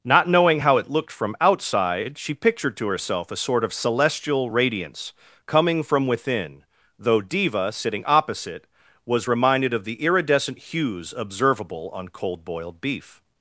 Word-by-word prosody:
Not 130 +7 +6
knowing 175 -3 +6
how 140 -2 +5
it - - -3
looked 155 +1 -2
from 110 0 -5
outside, 145 - +1
she 150 - -5
pictured 225 - 0
to 110 - -4
herself 90 -3 -3
a - - -6
sort 120 -4 0
of - - -8
celestial 140 +1 0
radiance 110 - -1 0.3
coming 160 +1 +3
from 140 -2 +1
within, 110 - -3 0.4
though 110 +1 +3
Diva, 165 - -1
sitting - - -4
opposite, - - +1 0.4
was 120 +1 -1
reminded 130 +1 +3
of 110 -4 -2
the 115 +5 -8
iridescent 150 -6 +2
hues 105 - -5
observable 105 -3 -1
on 90 -1 -10
cold 90 -2 -7
boiled 85 0 -9
beef. - - -6
125 Hz, 150 wpm, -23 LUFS, 105-150 Hz, 0.4 s, Not